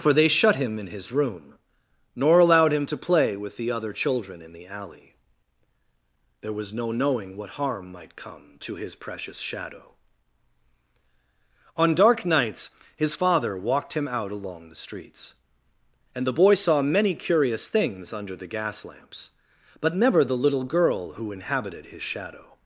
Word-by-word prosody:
For 150 - +5
they 155 +2 +6
shut 185 +7 +6
him 115 -6 -3
in 100 - -9
his 95 +2 -7
room, 120 - -3 0.6
nor 155 +7 +5
allowed 165 -3 +7
him 145 -1 0
to 150 - -4
play 170 - +3
with 100 0 -9
the 120 0 -3
other 115 -3 -4
children 100 -10 -2
in 80 0 -17
the 85 +1 -16
alley 100 0 -13 1.3
there 110 0 -6
was 105 -1 -6
no 115 0 -4
knowing 115 -6 -2
what 105 -2 -10
harm 115 -10 -5
might 90 -3 -17
come - - -16
to - - -4
his - - -8
precious - - -8
shadow. - - -7 1.9
On 165 0 +4
dark 220 +5 +5
nights 145 - +1 0.2
his 155 0 +1
father 165 - +1
walked 125 +12 -2
him 150 -2 -2
out 110 -5 -4
along 90 -5 -10
the 80 - -9
streets; - - -10 0.8
and 130 0 -4
the 130 +5 -2
boy 195 +3 +8
saw 170 -7 +4
many 190 +6 +2
curious 140 -12 0
things 100 - -1
under 100 -3 -8
the 90 - -12
gas 105 0 -5
lamps, - - -14 0.5
but 160 +3 0
never 245 - +5
the 130 -1 -1
little 135 0 +1
girl 160 - 0
who 105 +1 -8
inhabited 95 -1 -5
his - - -13
shadow. - - -6
125 Hz, 165 wpm, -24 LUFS, 100-155 Hz, 1.9 s, boy